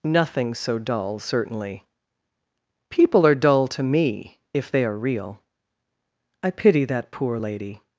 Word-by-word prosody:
"Nothing 155 -7 0
so 115 0 -3
dull, 110 -3 -4
certainly." 105 -4 -5 1.0
"People 340 - +5
are 150 -1 +7
dull 135 -1 +4
to 135 +1 -5
me, 135 -4 -1
if 140 -3 -4
they 135 -2 +2
are 105 -3 -3
real. 105 -4 -5 1.0
I 185 - +1
pity 185 -7 +4
that 125 -3 -5
poor 120 -4 -4
lady. 105 -1 -8
125 Hz, 135 wpm, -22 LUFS, 105-145 Hz, 1.0 s, are